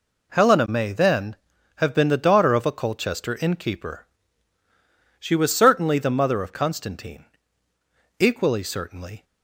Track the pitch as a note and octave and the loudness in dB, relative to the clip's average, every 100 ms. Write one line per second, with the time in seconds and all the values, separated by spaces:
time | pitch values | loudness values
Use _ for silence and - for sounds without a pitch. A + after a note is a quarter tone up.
0 | _ _ _ - A3 F#3+ A2+ A#2 G#2+ G2+ | _ _ _ 2 4 4 2 -2 -4 0
1 | F#3 C#3 G2+ - _ _ _ - D#3 C#3+ | 0 0 -6 -12 _ _ _ -4 -2 2
2 | D3+ C#3+ E3+ G#3 C#3 A#2+ D3 - A#2 A2 | 2 2 4 4 4 2 0 -4 -6 -4
3 | - E2+ - A#2+ D#3+ F3 B2 F#2+ E2 - | -6 -6 -8 -4 -2 -2 -4 -6 -10 -14
4 | _ _ _ _ _ _ _ _ _ _ | _ _ _ _ _ _ _ _ _ _
5 | _ _ - E3 D#3 - B3 - D#3+ D3 | _ _ -4 0 0 6 4 6 0 0
6 | C3+ B2+ C#3 A2+ F#2 - D3+ D#3+ G#2+ F2 | 0 0 0 0 -4 -4 -4 -4 -10 -12
7 | F2 D2+ _ _ _ _ _ _ _ _ | -14 -18 _ _ _ _ _ _ _ _
8 | _ _ A3 A#3+ E3 A2+ F#2 G2 E2+ F2+ | _ _ 0 2 -2 -2 -4 -8 -10 -12
9 | F2+ G#2+ _ _ | -16 -16 _ _